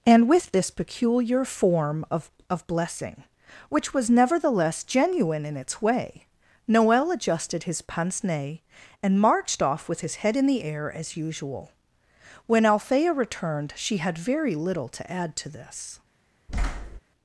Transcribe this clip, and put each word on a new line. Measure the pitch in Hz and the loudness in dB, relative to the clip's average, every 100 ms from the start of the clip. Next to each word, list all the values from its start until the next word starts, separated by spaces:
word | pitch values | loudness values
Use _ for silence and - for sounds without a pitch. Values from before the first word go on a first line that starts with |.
And | - 233 233 | 8 6 8
with | 349 - | 4 4
this | 190 180 | -2 -2
peculiar | - 233 - 233 247 233 254 | -6 -10 -2 0 2 0 -2
form | 262 - 202 170 147 156 - | -2 2 2 4 0 -4 -4
of | 160 - _ _ | -6 -6 _ _
of | 175 - | -6 -4
blessing | 165 170 - 131 - - _ _ - - | -4 -4 -6 -12 -12 -20 _ _ -20 -4
which | 302 - | -4 -2
was | 277 226 | -2 4
nevertheless | 240 247 339 294 214 156 - | 6 6 4 2 2 0 -2
genuine | - 254 339 359 170 156 | -2 2 2 2 0 -2
in | 147 | -6
its | 143 127 - | -8 -8 -2
way | 214 240 123 - _ _ _ _ - | 0 0 -4 -12 _ _ _ _ 2
Noel | 226 220 240 320 | 4 6 4 2
adjusted | 339 - 165 - 170 | -2 -2 -2 -2 -6
his | 185 160 | -4 -8
pince | - - 170 - | -6 -6 -4 -4
nez, | 185 156 139 160 _ - - _ | -4 -4 -6 -10 _ -20 -20 _
and | 196 196 | 2 4
marched | 220 359 - - | 4 2 -2 -2
off | 151 - - | 0 0 -4
with | 165 | -6
his | 156 | -6
head | - 208 | -2 0
in | 247 277 | 2 2
the | 254 | 2
air | 151 151 151 | -2 -6 -6
as | - 160 170 | -8 -10 -8
usual. | 156 156 143 117 143 _ _ _ _ _ - - - | -8 -6 -8 -10 -12 _ _ _ _ _ -20 -20 0
When | 226 220 | 4 6
Althea | 208 - 269 349 | 4 2 2 2
returned, | 285 214 - 170 147 147 - | 0 -4 -4 -4 -4 -6 -8
she | - 202 | -4 -2
had | 175 165 | -2 -4
very | 170 294 294 151 | -2 -2 -2 -2
little | 175 180 117 | -4 -4 -8
to | - - | -12 -10
add | 180 170 - | -6 -6 -8
to | 147 | -12
this. | 151 143 - - - _ _ _ _ - - - - - - _ _ | -16 -18 -16 -16 -18 _ _ _ _ -8 -2 -2 -4 -12 -18 _ _